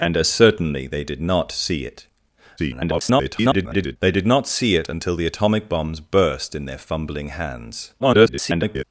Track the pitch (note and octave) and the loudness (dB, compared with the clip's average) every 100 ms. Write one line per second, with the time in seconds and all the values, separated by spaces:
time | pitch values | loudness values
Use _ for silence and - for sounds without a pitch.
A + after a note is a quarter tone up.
0 | E2+ E2 D#2+ - A2+ - E2 C#2 C2+ D2 | 2 2 0 6 6 6 -2 -2 -6 -6
1 | C#2+ C#2+ E2+ F#2 - - - D#2+ B1 - | -6 -6 0 0 -2 -6 -4 -4 -6 -12
2 | - _ _ _ - - D2+ B1 E2 E2 | -20 _ _ _ -20 -6 -6 -4 -2 -2
3 | - B2+ C3+ - A#2 G2 F2 G2 D2+ B1+ | 2 0 0 0 2 2 0 -2 -2 0
4 | F#2+ F#2+ G2 C3+ - - A#2+ E2+ D2+ D#2+ | 0 2 2 2 0 -2 2 2 0 -4
5 | F2 E2+ E2+ - G#2+ G#2+ G#2+ E2 D#2 D#2 | -4 -2 -2 2 2 2 0 -4 -2 -8
6 | - G2 F2 C2+ - D2+ C2+ C2+ - D#2+ | 0 2 4 0 -8 -8 -8 -10 -6 -6
7 | D2+ D2 C#2+ D#2 D#2 B1 A#1 - - _ | -4 -6 -8 -8 -8 -8 -14 -16 -16 _
8 | C3+ G#2+ A2+ A#2 - E2 G#2+ - - | 4 6 6 4 -2 0 0 -4 -10